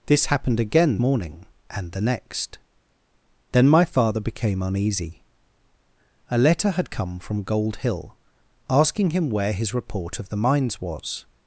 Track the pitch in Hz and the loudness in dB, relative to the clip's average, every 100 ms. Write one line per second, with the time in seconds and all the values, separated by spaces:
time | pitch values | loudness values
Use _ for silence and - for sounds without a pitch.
0 | - 147 - 143 - 113 110 156 165 104 | 2 2 2 0 0 0 2 2 4 2
1 | 123 135 82 76 90 _ _ - 87 95 | 2 0 -4 -12 -20 _ _ -8 -6 -2
2 | 110 123 _ - - - _ _ _ _ | -2 -2 _ -10 -10 -12 _ _ _ _
3 | _ _ _ _ _ 127 135 156 175 - | _ _ _ _ _ 4 6 6 4 2
4 | 113 110 104 - 110 95 95 98 104 98 | 0 0 -4 -4 -2 0 -2 0 -2 -2
5 | 80 - _ _ _ _ _ _ _ _ | -6 -10 _ _ _ _ _ _ _ _
6 | _ _ _ 120 135 170 208 180 160 - | _ _ _ 2 4 4 0 -2 -4 -4
7 | 90 90 - 104 98 107 107 107 123 87 | -4 -6 -4 -4 -2 -2 -2 -2 -4 -4
8 | - - _ _ _ _ - 131 156 - | -8 -18 _ _ _ _ 0 2 2 0
9 | 185 170 151 104 101 98 110 120 - 98 | 0 0 0 0 0 -2 -2 -4 -4 -6
10 | 85 - 95 104 117 143 127 - 90 78 | -6 -8 -6 -2 0 2 0 -4 -8 -8
11 | - - - _ | -10 -12 -14 _